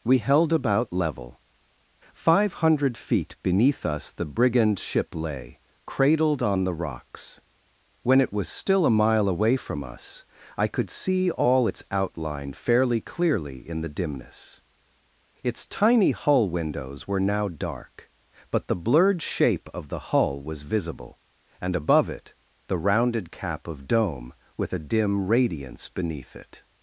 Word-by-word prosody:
We 130 +3 +5
held 140 +8 +3
about 120 -8 +1
level. 80 -9 -4 0.7
Five 190 +4 +3
hundred 145 -6 +2
feet - - -2
beneath 110 +10 +2
us 75 -1 -3
the - - -5
brigand 115 - +2
ship - - -2
lay, 70 -6 -6 0.3
cradled 150 0 +2
on 100 -5 +1
the 95 -1 -1
rocks. 75 -7 -8 0.6
When 130 +2 +5
it 135 - +1
was 100 -3 -2
still 195 -3 +2
a 115 - +4
mile 110 -1 +3
away 110 +7 +2
from 75 - -6
us - - -10 0.3
I - - +2
could - - -3
see 185 -1 0
all 130 -6 +3
its - - -2
outline 80 -8 -3
fairly 120 - +2
clearly 80 - -2
in 80 -1 -4
the 85 - -4
dimness. 75 -4 -7 0.8
Its 125 -1 -2
tiny 220 0 +4
hull 130 -9 +3
windows 75 -3 -5
were 100 -1 0
now 100 +1 +1
dark; 85 -5 -8 0.4
but - - -1
the - - 0
blurred 165 - +4
shape - - +1
of 75 - -8
the - - -5
hull 70 0 +2
was 75 0 -7
visible 85 +1 -4 0.4
and 90 0 -2
above 75 -3 +4
it - - -11 0.3
the 90 - 0
rounded 110 +1 +1
cap - - -6
of 70 -5 -9
dome, 80 - 0 0.2
with - - -3
a - - -1
dim 100 +3 0
radiance 90 - 0
beneath 80 -8 -6
it. - - -18
100 Hz, 150 wpm, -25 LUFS, 80-130 Hz, 0.8 s, We